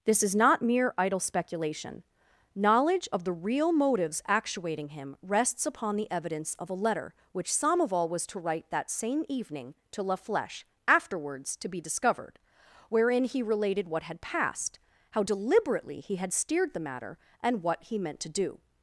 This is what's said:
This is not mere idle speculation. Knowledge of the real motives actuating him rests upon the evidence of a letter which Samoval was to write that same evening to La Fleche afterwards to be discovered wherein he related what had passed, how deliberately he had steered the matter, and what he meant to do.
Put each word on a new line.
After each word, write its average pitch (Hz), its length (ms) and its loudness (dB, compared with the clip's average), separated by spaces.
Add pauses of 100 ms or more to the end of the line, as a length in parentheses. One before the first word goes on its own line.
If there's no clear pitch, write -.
This 214 180 4
is 196 120 0
not 240 280 6
mere 240 340 2
idle 190 220 2
speculation. 165 840 -4 (520)
Knowledge 247 580 4
of 185 100 -2
the 180 80 -2
real 233 400 0
motives 254 560 2
actuating 165 640 -2
him 139 320 -10
rests 202 440 0
upon 220 300 -4
the 214 160 -2
evidence 160 460 -4
of 170 120 -10
a 185 120 -4
letter 202 320 -2 (200)
which 180 200 -4
Samoval 277 560 2
was 170 180 -2
to - 120 -10
write 165 300 -4
that 156 200 -4
same 269 400 -2
evening 147 460 -6 (160)
to - 100 -6
La 190 140 0
Fleche 160 480 -4 (240)
afterwards 147 680 0
to - 140 -8
be 175 100 -6
discovered - 600 -2 (500)
wherein 240 340 4
he 254 180 -2
related 208 460 0
what 160 160 -4
had 165 160 -10
passed, - 580 -4 (340)
how 220 120 0
deliberately 208 800 2
he - 140 -4
had 185 180 -4
steered 330 400 0
the - 60 -6
matter, 131 400 -8 (200)
and 233 240 0
what 165 200 0
he 220 160 -4
meant 165 200 -4
to 160 120 -8
do. 175 300 -2 (220)